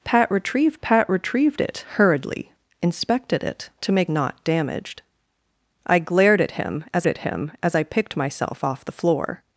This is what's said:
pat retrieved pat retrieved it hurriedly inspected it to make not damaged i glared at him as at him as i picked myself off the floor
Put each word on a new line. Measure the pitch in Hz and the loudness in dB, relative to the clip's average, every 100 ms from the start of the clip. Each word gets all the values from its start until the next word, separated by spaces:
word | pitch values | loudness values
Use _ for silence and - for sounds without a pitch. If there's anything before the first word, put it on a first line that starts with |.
pat | - 233 233 | 2 0 2
retrieved | 196 - 262 302 - | 0 -2 0 0 0
pat | - 226 - | 0 2 2
retrieved | 185 - 247 294 - | -2 0 0 0 0
it | - - - | -6 -6 -8
hurriedly | - 196 143 - - - _ _ _ | 4 4 4 -2 -10 -10 _ _ _
inspected | 170 - - 247 - 147 | -2 -2 -2 -2 0 -2
it | 71 - - _ | -2 -8 -18 _
to | - | 0
make | 190 175 | 0 2
not | 156 135 - | 0 -2 -4
damaged | - 160 147 - - - _ _ _ _ _ _ _ _ | -2 0 -2 -6 -10 -18 _ _ _ _ _ _ _ _
i | - 175 | 0 0
glared | 156 180 202 208 | 2 4 6 6
at | - | 2
him | - - 147 - | -2 -4 -4 -4
as | 180 170 | -2 -2
at | - | -2
him | - - 151 - | -6 -6 -8 -4
as | 170 | -2
i | 160 | 0
picked | 156 - - 156 | 0 -2 -2 -4
myself | 139 - - - | -4 -4 -6 -4
off | 143 135 | -4 -4
the | - | -10
floor | - 175 147 - 180 _ | -2 0 0 -2 -8 _